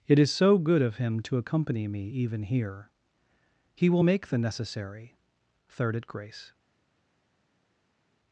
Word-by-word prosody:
It 145 - +7
is 145 -3 +6
so 195 +2 +6
good 165 -3 +3
of 120 -4 0
him 115 -3 -3
to 130 +4 -3
accompany 135 -3 -2
me 100 -1 -8
even 115 -2 -4
here 100 -5 -4 0.9
he 175 0 +3
will 175 0 +4
make 180 +3 +3
the 130 - -2
necessary 110 -1 -6 0.5
third 115 -2 -4
at 115 - -6
grace." 105 0 -14
120 Hz, 135 wpm, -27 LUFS, 110-150 Hz, 0.9 s, It